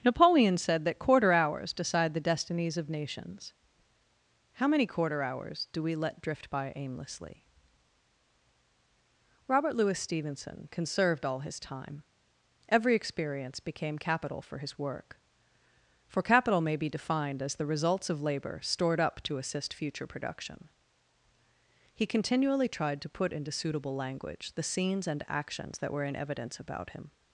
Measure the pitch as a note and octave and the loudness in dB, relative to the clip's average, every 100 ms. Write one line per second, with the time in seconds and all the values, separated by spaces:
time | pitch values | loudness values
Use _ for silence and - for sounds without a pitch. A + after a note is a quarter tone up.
0 | - A#3 F4 E4 G#3+ F3+ - E3 D#3+ - | 4 8 8 10 8 6 2 2 2 0
1 | - C4 G3+ E3+ D3+ - - - E3+ F3 | 6 8 8 6 6 0 -6 -4 0 2
2 | E3 D#3 D#3+ D#3+ - E3+ E3+ D#3+ D3+ D3+ | 2 2 2 0 0 0 0 -2 -4 -4
3 | D3 - - - - _ _ _ _ _ | -4 -8 -10 -14 -16 _ _ _ _ _
4 | _ _ _ _ _ - C4+ D4+ A3+ - | _ _ _ _ _ 0 4 4 2 2
5 | E3 D3 C3 C3 - D3+ - E3 D#3+ D#3+ | 0 0 -2 -4 -8 -8 -6 -2 -2 0
6 | D#3 - - D3+ - C#3 C3+ - C3+ B2+ | -2 -4 -6 -6 -4 -4 -4 -6 -8 -8
7 | - - E2+ - _ _ _ _ _ _ | -10 -12 -14 -16 _ _ _ _ _ _
8 | _ _ _ _ _ _ _ _ _ _ | _ _ _ _ _ _ _ _ _ _
9 | _ _ _ _ - C4 D4 A#3+ G3+ F3+ | _ _ _ _ 2 2 4 2 2 2
10 | - E3 D3 C#3 - - D3+ - D#3+ - | -2 -2 -2 -6 -10 -14 -10 -6 -2 2
11 | F#3 D#3 C#3 C3 D3+ - - C3+ C3+ D3 | 4 2 -2 -4 -6 -10 -10 -12 -10 -14
12 | - _ _ _ _ _ - A3+ A#3+ A3+ | -16 _ _ _ _ _ 0 2 4 2
13 | - - D3+ C#3 B2+ - - - D3+ D3+ | 0 -4 -4 -4 -6 -8 -8 -4 -4 -4
14 | - E3 C#3+ D#3 - C#3+ C#3+ - C#3+ C3 | -2 -2 -2 -8 -10 -10 -10 -6 -6 -6
15 | _ - _ _ _ _ _ _ _ _ | _ -20 _ _ _ _ _ _ _ _
16 | _ - F3+ A#3+ B3 F#3 D#3+ D3+ D3+ D3+ | _ -4 4 4 6 2 2 0 -2 -4
17 | - D#3 D3 C3+ C#3+ - D3 D3+ E3 F#3+ | -2 -2 -2 -4 -6 -4 -2 0 2 0
18 | - D3+ D3 C#3+ - - - - E3+ E3 | -2 -2 -2 -2 -4 -8 -6 0 2 2
19 | D#3+ - - C#3 C3 D3 - - D3 - | 0 -2 -6 -6 -4 -6 -6 -6 -6 -6
20 | - C3+ B2+ - - - D#3 _ _ _ | -12 -8 -8 -8 -12 -14 -20 _ _ _
21 | _ _ _ _ _ _ _ _ _ - | _ _ _ _ _ _ _ _ _ -4
22 | A3 A3+ - B3+ C4+ C4+ B3+ - D3+ C#3+ | 0 2 2 2 2 2 0 0 -2 -2
23 | D3+ - F#3 D3+ C#3+ - D#3+ D3+ C#3 C3+ | -8 -4 -4 -2 -6 -4 -2 -2 -4 -4
24 | C3 C3+ - - - - D#3+ - F#3 G3 | -4 -6 -8 -10 -10 -6 -4 -2 0 0
25 | F3+ D3 - D3 D3 - - - - D3 | -2 -4 -4 -4 -4 -10 -10 -6 -4 -4
26 | C#3+ C#3 C#3+ C#3 B2 - - - - - | -4 -4 -6 -6 -6 -10 -10 -8 -8 -12
27 | D3+ _ _ | -16 _ _